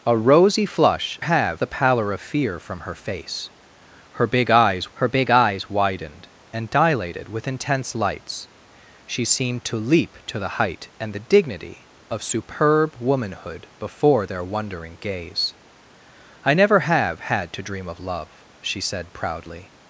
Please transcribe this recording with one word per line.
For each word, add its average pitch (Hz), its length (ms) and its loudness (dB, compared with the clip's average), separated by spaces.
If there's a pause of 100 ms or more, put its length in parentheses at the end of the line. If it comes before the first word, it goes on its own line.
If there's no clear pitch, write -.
A 120 140 2
rosy 170 480 6
flush 117 540 0
have 123 400 0
the 120 80 -2
pallor 120 440 0
of 95 80 -6
fear 117 380 -4
from 90 220 -10
her - 160 -10
face. - 560 -10 (640)
Her 120 120 4
big 117 240 2
eyes 107 460 4
her 127 120 0
big 127 220 0
eyes 113 400 2
widened 95 600 -2 (240)
and 113 180 -6
dilated 135 580 0
with 110 200 -6
intense 135 440 -4
lights. 98 540 -4 (580)
She - 200 -4
seemed 123 400 -2
to - 120 -4
leap 123 500 0
to - 120 -8
the 98 220 -6
height 95 300 -2 (100)
and 110 120 -6
the 104 140 -10
dignity 131 600 0 (200)
of 113 140 -6
superb 156 760 0
womanhood 101 680 -4 (140)
before 110 460 2
their 90 180 -8
wondering 92 560 -8
gaze. 90 560 -4 (880)
"I 139 100 4
never 202 240 6
have 131 400 0
had 98 360 -4
to - 80 -10
dream 95 260 -8
of 82 100 -10
love," 90 480 -10 (140)
she - 200 -6
said 87 320 -6
proudly. 85 600 -8 (160)